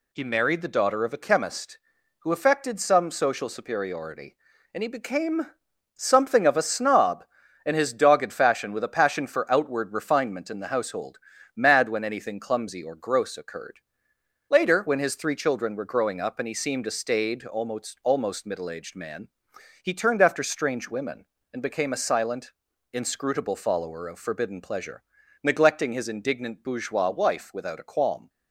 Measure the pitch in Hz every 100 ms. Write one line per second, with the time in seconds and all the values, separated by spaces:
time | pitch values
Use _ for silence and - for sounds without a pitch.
0 | _ - 127 113 123 170 165 117 101 107
1 | 113 - - 208 92 - - - _ _
2 | _ _ 160 170 269 277 262 214 - 180
3 | 170 - 147 131 123 - - 107 98 85
4 | 80 73 69 _ _ _ _ 175 226 240
5 | - 277 330 320 - _ _ _ _ _
6 | - 262 269 247 160 151 - - 254 247
7 | 95 87 - _ _ _ 151 156 143 117
8 | 143 147 123 - 127 113 104 104 117 165
9 | 147 - 135 131 113 131 151 120 101 104
10 | - 143 127 92 87 104 95 135 113 98
11 | 67 - _ - - - 135 135 110 110
12 | 107 104 110 101 - 123 110 92 78 82
13 | 113 127 110 - - - - - _ _
14 | _ _ _ _ _ 294 311 175 190 139
15 | 139 - 160 143 160 127 113 104 101 123
16 | 110 92 101 - 117 107 147 131 107 -
17 | - 110 110 120 123 107 117 107 - -
18 | 123 139 107 92 104 92 87 82 - 95
19 | 80 76 - _ _ - - _ - 190
20 | 226 226 180 160 135 - 147 123 - 120
21 | 110 69 _ _ _ 127 131 - 143 123
22 | - 120 113 123 - _ _ _ _ 123
23 | 123 - 135 139 101 98 113 87 82 80
24 | 87 87 - 107 113 95 - 101 87 60
25 | _ _ _ _ 143 143 156 151 139 120
26 | 113 107 117 123 120 113 131 120 - 107
27 | 92 147 196 85 - 98 90 80 - -
28 | 127 69 57 _ _